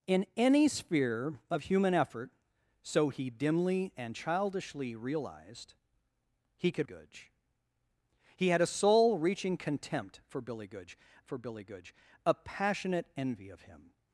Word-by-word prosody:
In 185 +1 +3
any 270 +6 +7
sphere 140 - -1
of 170 -4 -2
human 190 +1 +3
effort, 125 -7 0 0.5
so 150 -3 +2
he 135 0 -6
dimly 175 +9 0
and 115 -2 -9
childishly 165 - -3
realized, 120 - -8 0.8
he 180 - +1
could 155 -3 -3
Goodge. 75 - -15 1.0
He 185 - +2
had 170 -1 +4
a - - +6
soul 215 +3 +6
reaching 180 +2 0
contempt 120 - -6
for 140 - -8
Billy 120 -4 -10
Goodge - - -15 0.2
for 140 - -8
Billy 115 -4 -11
Goodge, - - -16 0.3
a - - +6
passionate 190 -3 -2
envy 125 -8 -5
of 85 -4 -19
him. - - -24
155 Hz, 135 wpm, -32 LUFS, 120-185 Hz, 1.0 s, any